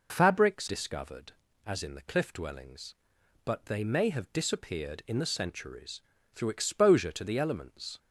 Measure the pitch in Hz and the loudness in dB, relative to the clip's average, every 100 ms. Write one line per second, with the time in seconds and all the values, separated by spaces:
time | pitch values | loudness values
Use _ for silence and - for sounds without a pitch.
0 | _ - 180 196 208 202 - 95 - - | _ 6 6 8 4 4 -6 -6 -6 -8
1 | - 65 - _ _ _ 104 92 78 69 | -8 -12 -16 _ _ _ -8 -6 -8 -12
2 | - 180 - - 78 67 65 65 - - | -2 -2 -2 -8 -8 -10 -16 -16 -18 -18
3 | _ _ _ _ - 113 - 107 107 139 | _ _ _ _ -4 -4 -4 -4 0 2
4 | 226 143 92 160 - - - 85 73 78 | 0 -2 -4 -4 -2 -4 -4 -6 -6 -10
5 | - 120 160 - 87 - 71 64 - - | -4 -2 -2 -4 -4 -6 -14 -14 -14 -16
6 | _ _ _ - 113 - - - 208 156 | _ _ _ -4 -4 -2 -6 6 8 8
7 | 85 - 98 117 156 104 65 _ - - | 6 -6 -4 -2 -2 -4 -8 _ -14 -14
8 | _ | _